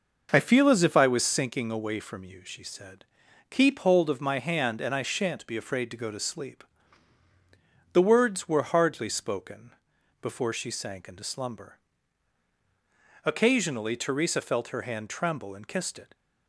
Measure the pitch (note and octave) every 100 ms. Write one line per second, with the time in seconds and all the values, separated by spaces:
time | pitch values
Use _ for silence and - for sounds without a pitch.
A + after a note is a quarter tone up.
0 | _ _ - C#3+ - B3 C#4+ A3+ E3 D#3+
1 | C3 B2 - - C3 C#3+ A2+ A2 G#2+ G#2+
2 | - G2+ F#2 F#2 F#2+ - - - G2 F#2+
3 | _ _ _ _ _ - C4+ C4+ F#3 F3+
4 | D3+ B2+ C#3+ C3+ C3 E3 B2 A2 B2+ C3+
5 | B2 - F#3+ C3+ - A2+ - B2+ A#2+ A2+
6 | A#2 G#2 - E3 C3 - - _ _ _
7 | _ _ _ _ _ _ _ _ _ F3
8 | F#3 A#3 B3 F#3+ - D3+ B2+ E3+ E3 -
9 | G#2+ - - G2 - G2+ A#2 _ _ _
10 | _ _ A#2+ - A#2+ A2 B2 - A2+ G2
11 | - F2+ G#2 - B2+ G#2+ G2 _ _ _
12 | _ _ _ _ _ _ _ _ _ _
13 | _ - D#3+ - A3+ C4 E3 A#2+ G#2+ A#2
14 | - C3+ E3 C#3+ - B2 A#2+ B2 A#2+ A2
15 | G#2+ - E3+ D3+ G2+ G2 A2 F#3 - -
16 | - _ _ _